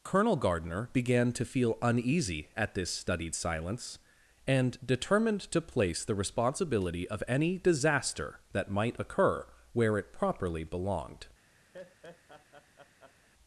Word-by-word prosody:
Colonel 205 +3 +4
Gardner 85 - -1
began 125 -1 +3
to 120 0 -2
feel 120 -1 +1
uneasy 120 - +1
at - - -2
this - - -2
studied 85 -2 -2
silence, 85 +8 -4 0.5
and 130 -2 +3
determined 200 - +2
to 165 - 0
place 85 - 0
the 110 -4 -2
responsibility 100 - -1
of 105 -1 -5
any 155 +10 +2
disaster 155 -6 +2
that - - -2
might 105 +4 -1
occur - - +1 0.2
where 110 -3 +3
it 100 - -5
properly 95 - -2
belonged. 90 -5 -6
120 Hz, 115 wpm, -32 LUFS, 90-140 Hz, 0.5 s, Colonel